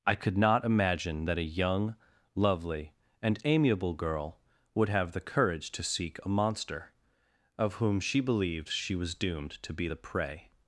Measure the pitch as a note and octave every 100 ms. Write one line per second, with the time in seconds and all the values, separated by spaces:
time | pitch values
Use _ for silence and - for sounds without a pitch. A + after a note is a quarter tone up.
0 | - G#2 - F#2+ A2 A2+ A#2+ A2 F#2+ F2
1 | F2 D#2 D#2+ E2+ D#2+ E2+ F#2 F#2+ G#2+ A2+
2 | _ _ _ - G2+ F2+ E2+ D#2 D2+ _
3 | _ _ A2 G#2+ D3 D#3+ C#3+ G2 F#2 D#2+
4 | E2 D#2 D2+ - _ _ _ A2 G#2 G2+
5 | F2+ F2+ - - A2 E2 - - F2 -
6 | E2+ - - G2+ G#2+ G#2 - D#2+ - _
7 | _ _ _ _ _ - G#2+ - A2+ G2+
8 | - C#3 C3 A2 F#2 E2 D#2 - - F#2
9 | F2 - F#2+ D#2+ D2 - - D#2+ E2+ D#2+
10 | - F2+ D2 D2+ - _